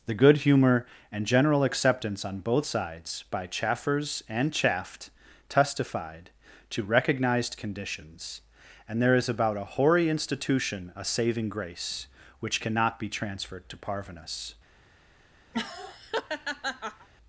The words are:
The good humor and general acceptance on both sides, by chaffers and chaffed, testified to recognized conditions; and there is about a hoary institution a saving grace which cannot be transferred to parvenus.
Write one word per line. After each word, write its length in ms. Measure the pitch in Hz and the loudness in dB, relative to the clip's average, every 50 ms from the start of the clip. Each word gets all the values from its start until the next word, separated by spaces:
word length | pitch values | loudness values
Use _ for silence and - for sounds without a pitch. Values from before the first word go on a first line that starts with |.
| _ | _
The 60 | - 113 | -6 2
good 220 | 101 127 143 151 | 8 8 8 8
humor 500 | 143 - 143 143 135 131 127 127 120 120 - - - - _ | 8 6 4 6 6 6 6 4 4 0 -4 -20 -20 -18 _
and 140 | - 104 107 | -6 -6 -2
general 380 | 104 123 127 143 151 151 143 139 | 4 4 4 4 4 4 2 2
acceptance 640 | 127 - - - 131 123 - - 107 101 - - | 0 0 2 2 2 2 2 -4 -6 -6 -6 -6
on 140 | 98 95 98 | -8 -8 -6
both 260 | 92 117 120 143 | -2 0 0 0
sides, 640 | 143 - - 110 95 85 82 85 82 - - - - _ | 0 0 -4 -4 -4 -4 -10 -12 -12 -12 -12 -12 -10 _
by 160 | - 98 90 | -6 -6 -6
chaffers 760 | 87 - - - 110 - - - 143 143 143 147 143 - - - - | -6 -6 -4 -2 -2 -2 -2 0 -2 -2 0 -2 -4 -8 -10 -8 -4
and 240 | 110 117 135 156 | -2 -2 -2 0
chaffed, 580 | 151 - - 120 92 90 92 - - - - - _ _ - - - _ _ _ | 0 0 0 0 0 0 -6 -10 -14 -18 -20 -20 _ _ -20 -20 -20 _ _ _
testified 800 | - 139 143 - - - 127 - - 104 85 80 80 82 87 - _ _ _ - - - _ _ | 4 4 4 4 2 -6 -6 -4 -4 -6 -6 -6 -12 -16 -18 -20 _ _ _ -20 -20 -20 _ _
to 120 | - 123 104 | -6 -6 0
recognized 720 | 95 113 123 - - 143 131 131 123 123 123 117 - - | 4 4 6 6 4 0 2 2 2 2 2 0 -2 -6
conditions; 840 | - - 107 98 101 98 - - - 76 78 82 87 - - - - _ _ _ - - - - - - - | -8 -8 -6 -6 -6 -8 -8 -10 -10 -12 -18 -16 -14 -14 -14 -14 -16 _ _ _ -20 -20 -20 -20 -20 -12 -6
and 140 | 107 117 | -2 2
there 140 | 120 127 127 | 4 6 4
is 120 | 127 120 - | 4 4 0
about 280 | 117 107 117 110 104 | 0 0 0 0 0
a 80 | 101 101 | -2 -6
hoary 440 | - - - 135 156 170 175 170 160 | -6 0 4 4 6 6 4 4 2
institution 840 | 156 147 - - 143 131 - - 139 131 - - 107 98 90 90 - | 0 -2 -2 -4 -4 -4 0 0 0 0 0 -2 -6 -8 -10 -12 -12
a 80 | 101 | -8
saving 460 | 95 - - - 117 117 113 117 110 107 | -6 -4 -2 0 0 2 2 0 -2 -4
grace 580 | 95 107 95 85 90 - - - - - - - - - - - - _ | -4 -6 -8 -8 -10 -10 -10 -8 -8 -10 -12 -16 -20 -20 -20 -20 -14 _
which 220 | - 110 - - | -6 -4 -4 -2
cannot 400 | - 113 110 113 113 113 110 - | -2 0 2 2 2 2 0 -4
be 80 | 113 101 | -8 -8
transferred 600 | - - 113 101 98 98 - - 95 92 - - | -6 -6 -6 -6 -6 -10 -10 -12 -12 -14 -14 -16
to 80 | - | -18
parvenus. 760 | - - - 101 101 95 - 90 80 82 - - - - - - - _ _ _ _ _ _ _ _ _ _ _ _ _ _ _ _ _ _ - 233 220 - - 359 370 370 - - - - - 453 - - 311 285 - - 285 - - 269 247 - 226 214 - _ - _ _ _ _ | -12 -8 -6 -6 -6 -8 -10 -14 -16 -14 -12 -12 -12 -12 -14 -16 -18 _ _ _ _ _ _ _ _ _ _ _ _ _ _ _ _ _ _ -6 -6 -6 -6 -12 -14 -14 -14 -16 -20 -14 -6 -6 -6 -6 -6 -10 -8 -8 -10 -10 -8 -8 -10 -8 -8 -10 -12 -12 _ -20 _ _ _ _